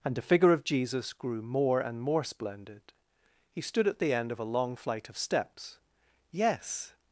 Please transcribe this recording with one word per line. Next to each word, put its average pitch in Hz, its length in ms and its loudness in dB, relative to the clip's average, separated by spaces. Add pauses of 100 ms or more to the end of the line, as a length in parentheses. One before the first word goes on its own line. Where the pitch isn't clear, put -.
And 131 120 -2
the 127 60 -2
figure 175 300 8
of 156 120 4
Jesus 127 500 -2
grew 117 280 -6
more 127 380 2
and 117 220 -4
more 147 220 0
splendid. 101 580 -10 (720)
He 170 80 -8
stood 214 260 0
at - 120 0
the 151 160 2
end 117 180 0
of 117 80 -6
a 113 40 -4
long 123 320 -2
flight 117 360 -6
of - 80 -14
steps. - 600 -4 (540)
"Yes! - 600 -4 (180)